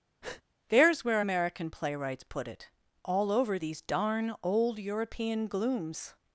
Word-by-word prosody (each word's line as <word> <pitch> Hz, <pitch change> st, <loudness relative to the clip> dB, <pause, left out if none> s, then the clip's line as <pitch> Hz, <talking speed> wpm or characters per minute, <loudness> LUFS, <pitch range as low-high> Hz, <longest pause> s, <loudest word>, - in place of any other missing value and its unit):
There's 330 Hz, -6 st, +7 dB
where 225 Hz, -3 st, +3 dB
American 175 Hz, -4 st, -1 dB
playwrights 140 Hz, -4 st, -5 dB
put -, -, -7 dB
it -, -, -13 dB, 0.3 s
all 200 Hz, +3 st, +1 dB
over 215 Hz, -4 st, +2 dB
these 160 Hz, -2 st, -6 dB
darn 220 Hz, +2 st, -1 dB
old 220 Hz, +5 st, +1 dB
European 220 Hz, +2 st, -3 dB
glooms." 200 Hz, -5 st, -3 dB
205 Hz, 125 wpm, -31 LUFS, 175-225 Hz, 0.3 s, There's